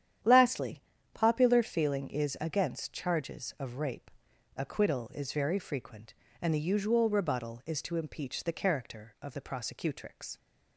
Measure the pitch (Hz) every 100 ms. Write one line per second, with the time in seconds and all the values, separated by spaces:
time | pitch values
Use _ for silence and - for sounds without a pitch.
0 | _ _ 220 254 247 - 127 - _ _
1 | _ - 226 233 247 240 220 - 151 139
2 | 143 147 147 - 160 202 151 131 - -
3 | 180 165 135 123 - - 131 123 147 -
4 | - - _ _ _ - 135 - 202 131
5 | 117 - 139 147 143 190 - 135 - 107
6 | 110 - _ - 175 156 156 208 202 233
7 | 226 208 165 127 117 120 - 156 - 170
8 | 156 - 139 - - 160 196 143 - 110
9 | 110 _ 143 139 - 131 - - 165 -
10 | - _ - - _ _ _